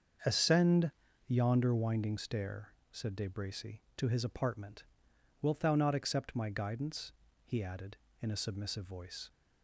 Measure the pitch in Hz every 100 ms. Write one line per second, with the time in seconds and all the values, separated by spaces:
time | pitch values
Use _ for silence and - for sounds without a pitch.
0 | _ _ 131 - - 165 175 175 170 _
1 | _ _ - 123 120 123 123 117 113 113
2 | 107 107 - 113 98 101 104 _ _ -
3 | 113 98 98 101 98 - 107 104 _ -
4 | 127 120 117 - 127 107 101 - - _
5 | _ _ _ _ 147 151 160 151 147 143
6 | - 139 - 123 107 101 101 120 147 -
7 | - _ _ _ _ 120 92 92 95 -
8 | _ _ 117 104 - 101 104 113 92 92
9 | 87 - - _ _ _